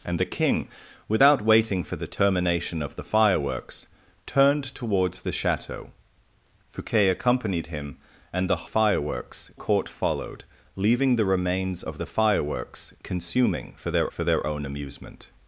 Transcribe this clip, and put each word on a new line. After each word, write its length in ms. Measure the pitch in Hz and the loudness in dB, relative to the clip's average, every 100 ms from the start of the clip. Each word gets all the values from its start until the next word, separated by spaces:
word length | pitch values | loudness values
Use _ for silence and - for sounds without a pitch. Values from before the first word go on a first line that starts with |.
And 160 | - 87 | -2 0
the 60 | |
king, 420 | 95 - 156 131 - - - - - | -2 0 0 0 -4 -14 -20 -20 -4
without 360 | 107 139 147 | 4 4 4
waiting 400 | 107 110 110 92 | 4 4 4 -2
for 120 | 85 | -2
the 120 | 82 82 | -6 -6
termination 760 | - 101 92 90 87 - 82 | 2 2 4 2 0 -2 -4
of 140 | 73 | -4
the 80 | - | -6
fireworks, 840 | - 110 107 87 69 62 - - - _ _ _ | -2 2 4 2 0 -4 -6 -8 -10 _ _ _
turned 380 | - 139 139 147 | -2 4 4 2
towards 580 | 139 - 117 98 92 - | -6 -6 0 2 2 -2
the 100 | 92 | -6
chateau. 600 | - 92 78 - 58 52 - _ _ _ _ _ _ _ | -2 0 -2 -4 -10 -10 -20 _ _ _ _ _ _ _
Fouquet 380 | - - 113 98 | -10 -2 2 2
accompanied 580 | 92 - 123 104 87 76 | 2 0 0 0 -2 -4
him, 300 | 76 71 65 _ - _ | -6 -8 -12 _ -20 _
and 180 | 92 92 | -2 0
the 180 | 85 | 0
fireworks 840 | - 110 107 87 73 62 - - - | 0 0 2 2 0 -4 -4 -6 -6
court 340 | - - 101 - | -6 0 0 0
followed, 560 | - 90 76 58 53 - - _ - | -2 0 0 -4 -10 -16 -20 _ -2
leaving 380 | 101 120 135 | 2 2 2
the 100 | 117 | 2
remains 580 | 98 92 90 92 92 90 | 2 2 2 0 -2 -4
of 160 | - 76 | -6 -6
the 80 | 82 | -4
fireworks 840 | - 110 95 73 65 - - - - | 0 2 2 0 -4 -6 -4 -6 -6
consuming 720 | - 90 - 127 120 76 53 - | -6 -4 0 2 2 0 -6 -8
for 140 | 87 | -2
their 220 | 82 80 | 0 0
for 140 | - | -2
their 220 | 82 82 76 | 0 0 0
own 200 | 73 69 | -4 -4
amusement. 640 | 71 69 - - - - _ | -6 -6 -8 -12 -14 -20 _